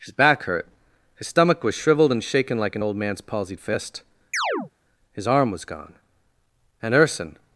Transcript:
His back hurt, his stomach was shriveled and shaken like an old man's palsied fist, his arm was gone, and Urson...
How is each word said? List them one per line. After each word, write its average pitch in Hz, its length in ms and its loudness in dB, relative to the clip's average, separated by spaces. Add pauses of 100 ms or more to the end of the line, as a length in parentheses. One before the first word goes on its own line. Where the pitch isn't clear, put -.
His - 100 -20
back 143 300 4
hurt, 87 240 -4 (480)
his - 120 -12
stomach 170 360 2
was 107 120 0
shriveled 151 360 4
and 113 120 0
shaken 135 340 -2
like 104 180 -4
an 107 80 -2
old 104 140 -2
man's 104 260 -4
palsied 95 400 -8
fist, - 440 -6 (1120)
his 101 120 -8
arm 131 240 2
was 92 140 -10
gone, 73 300 -14 (880)
and 113 120 -2
Urson... 123 440 0 (180)